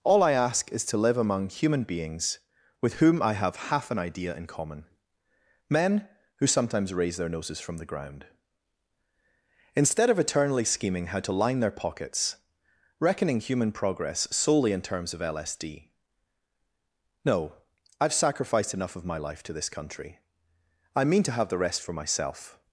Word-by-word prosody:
All 195 Hz, 0 st, +7 dB
I 175 Hz, -, +6 dB
ask 125 Hz, -4 st, +2 dB
is 115 Hz, -, -1 dB
to 110 Hz, -, -1 dB
live 115 Hz, +3 st, +4 dB
among 100 Hz, -4 st, 0 dB
human 145 Hz, +7 st, +1 dB
beings 80 Hz, -4 st, -3 dB, 0.4 s
with 120 Hz, -, +1 dB
whom 165 Hz, 0 st, +6 dB
I 110 Hz, -, +3 dB
have 95 Hz, -4 st, -3 dB
half -, -, -1 dB
an -, -, -1 dB
idea 90 Hz, +1 st, -5 dB
in 85 Hz, 0 st, -12 dB
common 75 Hz, -2 st, -11 dB, 0.8 s
men 190 Hz, +7 st, +3 dB, 0.3 s
who 140 Hz, -, +3 dB
sometimes 110 Hz, -7 st, +2 dB
raise 85 Hz, -1 st, -1 dB
their 85 Hz, -3 st, -3 dB
noses 80 Hz, -2 st, -6 dB
from 85 Hz, -, -9 dB
the 80 Hz, -, -11 dB
ground, 70 Hz, -2 st, -11 dB, 1.5 s
instead 220 Hz, -, +5 dB
of 240 Hz, -, +5 dB
eternally 145 Hz, -6 st, +2 dB
scheming 90 Hz, -6 st, 0 dB
how 95 Hz, +2 st, -3 dB
to 100 Hz, -, -4 dB
line 105 Hz, +7 st, +1 dB
their 110 Hz, -4 st, +2 dB
pockets, -, -, -3 dB, 0.6 s
reckoning 115 Hz, -, +2 dB
human 115 Hz, 0 st, 0 dB
progress 100 Hz, -2 st, -2 dB
solely 150 Hz, -7 st, +4 dB
in 95 Hz, -2 st, -2 dB
terms 90 Hz, -3 st, -5 dB
of 85 Hz, -, -12 dB
l 80 Hz, -2 st, -3 dB
s 75 Hz, -, -5 dB
d 75 Hz, -2 st, -12 dB, 1.3 s
No, 75 Hz, -, +1 dB, 0.5 s
I've -, -, +3 dB
sacrificed -, -, +1 dB
enough 95 Hz, -1 st, -5 dB
of 90 Hz, -1 st, -12 dB
my 85 Hz, -2 st, -4 dB
life 75 Hz, -1 st, -9 dB
to -, -, -10 dB
this -, -, -3 dB
country. -, -, -12 dB, 0.8 s
I -, -, +4 dB
mean 185 Hz, +9 st, +5 dB
to 140 Hz, -8 st, -2 dB
have 110 Hz, -4 st, 0 dB
the 90 Hz, -, -2 dB
rest 90 Hz, -1 st, 0 dB
for -, -, -8 dB
myself. 75 Hz, -1 st, -3 dB
100 Hz, 170 wpm, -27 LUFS, 85-125 Hz, 1.5 s, All